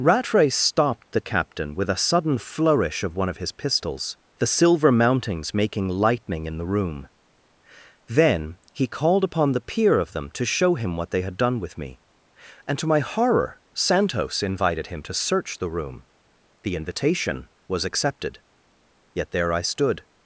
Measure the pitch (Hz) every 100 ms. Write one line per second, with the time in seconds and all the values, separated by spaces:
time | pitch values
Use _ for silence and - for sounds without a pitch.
0 | 135 220 - 214 147 - - - 147 117
1 | _ 110 - 95 76 - 76 76 95 92
2 | - 170 156 127 - - 160 147 82 -
3 | 92 85 92 82 85 - 143 - 82 67
4 | - - _ _ 120 - 170 170 147 117
5 | 117 131 117 85 78 104 107 107 95 92
6 | 107 123 - 82 80 80 85 101 92 73
7 | 67 _ _ _ _ _ _ - - _
8 | - 117 160 87 78 87 _ - 127 -
9 | 160 196 185 165 147 127 - - 214 120
10 | 85 80 71 - 123 - 180 156 104 85
11 | 85 92 92 90 123 123 87 - 69 64
12 | _ _ _ _ - - - 143 160 151
13 | - - 247 156 69 - _ - - 185
14 | 202 - 73 - 98 95 92 80 78 82
15 | - - - 185 - - 90 82 71 64
16 | _ _ _ _ _ _ 104 85 78 -
17 | 147 180 - 65 65 _ - 92 92 -
18 | 143 - 71 - _ _ _ _ _ _
19 | _ 87 80 90 85 85 85 - 139 87
20 | - _